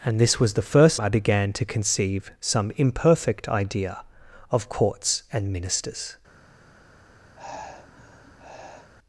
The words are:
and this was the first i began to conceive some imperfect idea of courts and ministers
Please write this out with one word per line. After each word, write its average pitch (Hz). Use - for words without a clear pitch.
and 110
this 117
was 113
the -
first 151
i 107
began 101
to -
conceive 98
some 107
imperfect 143
idea 98
of -
courts -
and 101
ministers -